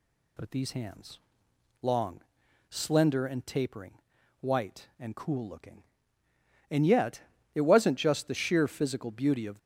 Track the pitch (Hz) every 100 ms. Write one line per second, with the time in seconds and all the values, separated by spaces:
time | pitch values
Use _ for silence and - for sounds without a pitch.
0 | _ _ _ - 117 135 131 127 107 98
1 | - - _ _ _ _ _ _ 127 123
2 | 101 85 _ _ _ _ _ - - 156
3 | 160 135 131 131 - 143 127 110 92 -
4 | _ _ _ _ 131 131 98 - - _
5 | 117 - - 135 107 82 - - _ _
6 | _ _ _ _ _ _ _ 147 156 233
7 | 117 - _ _ _ 151 151 - - 131
8 | 156 143 - 127 - 170 151 - 143 127
9 | 123 110 143 131 107 101